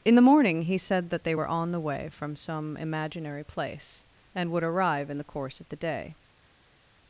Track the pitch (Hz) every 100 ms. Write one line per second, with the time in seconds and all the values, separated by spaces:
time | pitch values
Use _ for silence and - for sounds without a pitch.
0 | - 240 247 302 233 160 165 185 - 185
1 | 170 170 165 160 151 165 170 175 156 139
2 | 156 - 147 147 - 156 151 147 160 156
3 | 156 170 151 143 151 - 143 151 - -
4 | _ _ _ 185 175 170 165 175 185 143
5 | 143 143 147 151 135 - - 151 165 127
6 | - 156 _ _ _ _ _ _ _ _